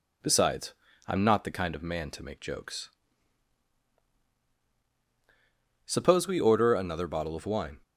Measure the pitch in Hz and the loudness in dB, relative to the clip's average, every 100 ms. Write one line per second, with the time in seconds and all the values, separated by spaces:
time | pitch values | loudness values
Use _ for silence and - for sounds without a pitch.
0 | _ _ 151 - 85 65 - _ _ _ | _ _ 0 2 2 0 -10 _ _ _
1 | - 95 107 104 - 80 90 78 85 85 | -4 2 4 2 0 -4 -6 -6 -6 -6
2 | 76 - 67 - - 62 - - - _ | -6 -10 -14 -12 -10 -10 -10 -14 -14 _
3 | _ _ _ _ _ _ _ _ _ _ | _ _ _ _ _ _ _ _ _ _
4 | _ _ _ _ _ _ _ _ _ _ | _ _ _ _ _ _ _ _ _ _
5 | _ _ _ _ _ _ _ _ - - | _ _ _ _ _ _ _ _ -4 2
6 | 143 180 180 175 110 110 117 101 92 82 | 4 4 2 2 4 6 4 2 -2 -4
7 | 87 80 78 80 98 107 78 73 _ | -4 -4 -4 -6 -4 -4 -6 -12 _